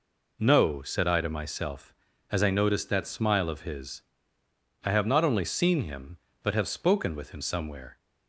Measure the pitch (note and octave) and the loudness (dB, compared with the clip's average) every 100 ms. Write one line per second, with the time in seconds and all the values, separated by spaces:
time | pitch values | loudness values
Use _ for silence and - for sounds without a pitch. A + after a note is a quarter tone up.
0 | _ _ _ _ A2+ C#3+ F2+ C#2+ C#2 - | _ _ _ _ 4 6 4 0 -4 0
1 | F2 E2+ D#2+ D#2 D2+ - D#2 C#2 - _ | 2 2 0 -4 -6 -4 -6 -6 -14 _
2 | _ _ _ G2 G2 G2 G#2 G2+ - G2 | _ _ _ 2 2 4 2 0 0 -2
3 | - - A2 G#2 E2 D2+ E2+ C#2+ C2+ - | -2 -2 2 2 0 -4 -6 -8 -10 -14
4 | _ _ _ _ _ _ _ _ G2+ G#2 | _ _ _ _ _ _ _ _ 0 0
5 | G2+ C#3+ D#3+ A2 F2+ - F3+ E3 F2 C#2 | 2 2 2 0 -2 0 2 2 -2 -8
6 | C#2 F2 _ _ G#2+ G#2 F#2+ - E3+ G3+ | -10 -16 _ _ -2 0 -2 0 2 2
7 | G2 D2+ D2 D2+ - F2+ D#2 D2 C2 - | 0 -4 -8 -8 -4 -4 -4 -8 -14 -20
8 | _ _ | _ _